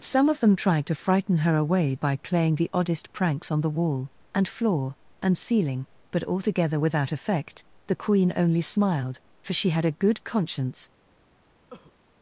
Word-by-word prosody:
Some 270 +2 +5
of 305 -2 -1
them 210 -5 +6
tried 165 -6 +1
to 165 - -2
frighten 185 +1 +1
her 160 0 +2
away 155 -2 +1
by 140 +1 -1
playing 160 +1 0
the 170 +2 -1
oddest 175 -3 -1
pranks 170 -4 -1
on 150 - +1
the 160 +1 0
wall, 150 -4 -2 0.2
and 195 -2 +1
floor, 150 - -2 0.3
and 185 -2 +2
ceiling; 140 - +1 0.2
but 175 - -2
altogether 180 -5 -1
without 155 -3 0
effect; 155 +1 -4 0.2
the 190 - 0
queen 195 -4 +2
only 170 -1 +2
smiled, 155 -8 +1 0.2
for - - -8
she 185 0 +3
had 165 +1 0
a 165 - +2
good 205 +8 0
conscience. 155 - -2
170 Hz, 165 wpm, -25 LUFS, 150-190 Hz, 0.3 s, them